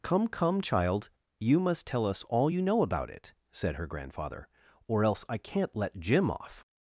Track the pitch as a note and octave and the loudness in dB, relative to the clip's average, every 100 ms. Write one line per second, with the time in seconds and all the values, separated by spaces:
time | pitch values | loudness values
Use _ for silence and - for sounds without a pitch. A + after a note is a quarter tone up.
0 | - F#3 A3+ - E3+ G3 - G2 F2+ G2+ | 2 2 2 0 0 2 0 2 2 0
1 | - _ _ _ A2 D#3 F3+ E3+ - B2 | -4 _ _ _ 4 4 4 -2 -2 0
2 | G#2 F#2+ - A#2+ D3 F3 F#3 A3+ A#2+ E2+ | 0 -2 -2 2 2 2 2 2 0 -2
3 | A#1+ - - _ _ - F#2 D2 D#2+ D2+ | -4 -12 -18 _ _ -4 -4 -2 -6 -8
4 | C#2 - D2 - - _ _ _ - G#2+ | -10 -8 -8 -10 -16 _ _ _ -2 2
5 | G#2+ G2+ - A2+ - G3 F#3+ G#2+ G2+ G2 | 2 2 -4 -8 -4 -4 -2 -2 -4 -4
6 | E2 D3+ D#3 - - - _ _ | 2 2 2 -2 -10 -20 _ _